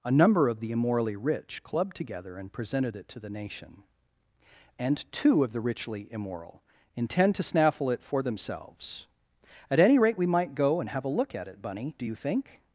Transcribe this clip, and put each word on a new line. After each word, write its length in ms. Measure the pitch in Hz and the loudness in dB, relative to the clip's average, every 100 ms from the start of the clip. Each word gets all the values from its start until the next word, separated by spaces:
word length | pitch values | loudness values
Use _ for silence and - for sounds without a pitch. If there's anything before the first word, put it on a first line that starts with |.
A 80 | 123 | 4
number 360 | 139 180 196 131 | 6 6 6 2
of 120 | 110 | 0
the 120 | 113 | -4
immorally 440 | 117 120 120 110 | -2 0 0 0
rich 460 | 101 127 117 - - | -2 -4 -4 -6 -16
clubbed 320 | - 156 190 | -6 -4 -4
together 420 | - 123 92 95 90 | -6 -8 -8 -10 -12
and 140 | 95 | -10
presented 440 | - 110 135 131 | -8 -4 -2 -2
it 120 | 101 - | -4 -14
to 100 | 117 | -14
the 100 | 104 | -10
nation; 540 | 104 104 - 73 80 _ _ _ _ _ _ _ - _ - | -10 -10 -12 -16 -20 _ _ _ _ _ _ _ -20 _ -4
and 260 | 127 143 - | 0 0 -2
two 320 | - 294 196 | 2 4 4
of 80 | 127 | 2
the 100 | 113 | 0
richly 500 | 117 113 - 104 104 | -2 -4 -6 -8 -8
immoral 520 | 107 101 87 82 - _ _ _ | -8 -6 -8 -12 -18 _ _ _
intend 400 | - 117 - 196 | -6 -2 4 4
to 80 | 196 | 2
snaffle 480 | 175 170 156 - 131 | 0 4 4 4 -2
it 100 | 120 | -2
for 220 | - 135 | -2 -2
themselves. 840 | 131 107 - 85 - _ - - - _ _ _ _ - - | -2 -4 -6 -8 -10 _ -16 -16 -18 _ _ _ _ -20 0
At 100 | 139 | 6
any 200 | 196 277 | 8 8
rate 200 | 220 202 | 4 2
we 100 | 180 | 0
might 280 | 175 180 | 0 0
go 260 | 139 143 170 | 0 0 2
and 80 | 113 | -2
have 160 | 135 | -4
a 40 | 135 | -2
look 260 | 160 277 | -2 -4
at 120 | 101 92 | -6 -10
it, 140 | 92 | -10
Bunny, 340 | 104 98 135 - | -8 -6 -8 -6
do 80 | |
you 120 | 120 | -8
think?" 460 | 110 139 226 - - _ | -4 -2 -4 -4 -20 _